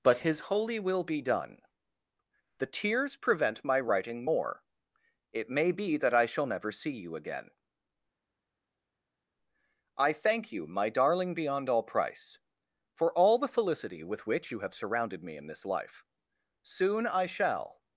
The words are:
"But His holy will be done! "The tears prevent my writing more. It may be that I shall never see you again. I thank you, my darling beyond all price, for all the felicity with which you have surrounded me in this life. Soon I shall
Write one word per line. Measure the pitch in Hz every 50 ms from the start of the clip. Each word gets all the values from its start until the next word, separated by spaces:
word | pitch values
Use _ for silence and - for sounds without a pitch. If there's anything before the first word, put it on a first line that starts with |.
| _
"But | 131 123 -
His | - 165 156 151
holy | - - 196 208 220 226 233 220
will | 196 185 185 185 175
be | 175 160 147
done! | 123 127 113 92 69 57 52 - _ _ _ _ _ _ _ _ _ _ _ _ _ _ _ _ _ _ _
"The | _ 131
tears | - - - - 208 220 247 277 277 -
prevent | _ - - 208 156 147 110 113 - -
my | 139 131 135
writing | 127 117 104 95 95 117 117 120 123
more. | 151 160 113 73 53 50 - _ _ _ _ _ _ _ _ _ _ _ _ _ _
It | - 113 107 117
may | 127 143 160 180 170
be | 185 208 190 151
that | 147 143 123 117
I | 120 117
shall | 113 - 160 147
never | 127 104 90 - 110
see | 104 - - 156 135
you | 113 90 85 80
again. | 78 76 82 73 65 50 50 _ _ _ _ _ _ _ _ _ _ _ _ _ _ _ _ _ _ _ _ _ _ _ _ _ _ _ _ _ _ _ _ _ _ _ _ _ _ _ _ _ _ _ _ _ _ _ _ _ -
I | 139 147 156
thank | - - 214 226 233 - - -
you, | 98 78
my | 76 90 98 104 110
darling | 110 131 131 147 175 185 185 180 170
beyond | 165 156 143 139 139 135 127
all | 120 117
price, | 107 - - 110 80 58 - - - - - - _ _ _ _ _ _ _ _ _ _ _
for | - 165 170
all | - 170 180 208 226 247
the | 277 240 -
felicity | 240 220 185 151 - - 101 92 80
with | 80 87 104 - -
which | 107 113 165 - -
you | 127 101
have | 101 92 -
surrounded | - 113 98 110 117 117 107 95 85
me | 82 87 78
in | 71 73 78
this | 78 - -
life. | 95 95 78 - - - - _ _ _ _ _ _ _ _ _ _ _ _
Soon | _ - - - 185 196 208 220 233
I | 233 - 185 185
shall | 170 - - 202 160 110 80 55 - - _ _ _ _